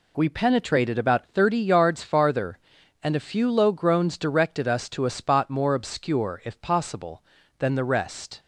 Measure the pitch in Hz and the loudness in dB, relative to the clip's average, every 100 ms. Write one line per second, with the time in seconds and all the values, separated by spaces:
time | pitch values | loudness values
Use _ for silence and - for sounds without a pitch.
0 | _ - 156 - 240 247 - 143 120 117 | _ -2 -2 0 2 2 2 0 2 0
1 | 120 120 _ - 202 233 202 175 165 160 | 2 0 _ 0 2 2 2 4 4 0
2 | - 151 151 123 92 85 _ _ _ _ | -2 2 2 0 -4 -10 _ _ _ _
3 | 151 151 - 208 247 233 214 180 170 170 | -4 -4 -4 -2 0 4 2 2 0 2
4 | 175 - 156 151 165 - 123 120 - - | 0 -2 0 0 0 0 -2 -2 -4 -4
5 | 127 - - 139 135 135 139 139 107 - | -4 -2 2 2 2 -2 0 -2 -4 -12
6 | - 139 104 87 117 - - 175 - 101 | -4 -2 -2 -6 -12 -12 -2 -2 -2 -12
7 | 87 80 _ _ _ _ 135 135 127 123 | -12 -16 _ _ _ _ -2 -2 0 -2
8 | 95 - - - | -2 -12 -16 -18